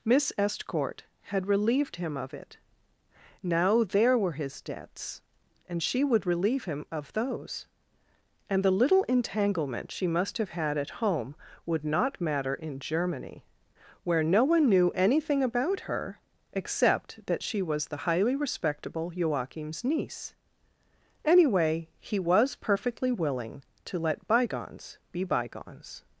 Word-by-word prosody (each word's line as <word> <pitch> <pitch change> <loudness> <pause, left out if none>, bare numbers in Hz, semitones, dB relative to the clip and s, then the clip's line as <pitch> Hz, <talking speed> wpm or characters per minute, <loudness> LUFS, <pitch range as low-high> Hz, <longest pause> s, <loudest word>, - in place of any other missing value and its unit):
Miss 275 +5 +4
Estcourt 205 +1 -2 0.2
had 195 -2 -3
relieved 215 +6 +2
him 165 -5 -4
of 135 +1 -6
it. 145 - -12 0.9
Now 185 +6 +4
there 225 +5 +4
were 195 -6 +1
his 145 -3 -6
debts, - - -9 0.5
and 170 -2 -4
she 260 +3 +2
would 225 -7 +3
relieve 195 +9 +1
him 150 -4 -5
of 150 -3 -7
those; 235 +4 -4 0.8
and 195 -1 +2
the 190 - +5
little 270 - +5
entanglement 200 - 0
she 185 - -2
must 175 +3 0
have 220 -4 -2
had 155 -3 -2
at 145 +10 -4
home 150 - 0 0.3
would 160 -2 -1
not 165 - 0
matter 140 -5 0
in 150 -4 -7
Germany, 165 +1 -3 0.6
where 165 -2 +2
no 195 +10 +5
one 315 -3 +5
knew 180 -3 +5
anything 275 +9 +2
about 255 +10 0
her, - - -5 0.3
except - - +1
that - - -1
she 210 -4 -1
was 150 -4 -1
the 145 - -7
highly 195 +10 +2
respectable 165 - -3
Joachim's 155 -1 -3
niece. 300 +5 -2 0.9
Anyway, 185 - +5
he 205 - -3
was 215 +9 +4
perfectly 240 +5 0
willing 140 - -3 0.2
to 180 - -3
let 160 -1 -2
bygones 240 +2 -1
be 180 +2 -3
bygones. 120 -10 -5
185 Hz, 135 wpm, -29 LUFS, 160-235 Hz, 0.9 s, the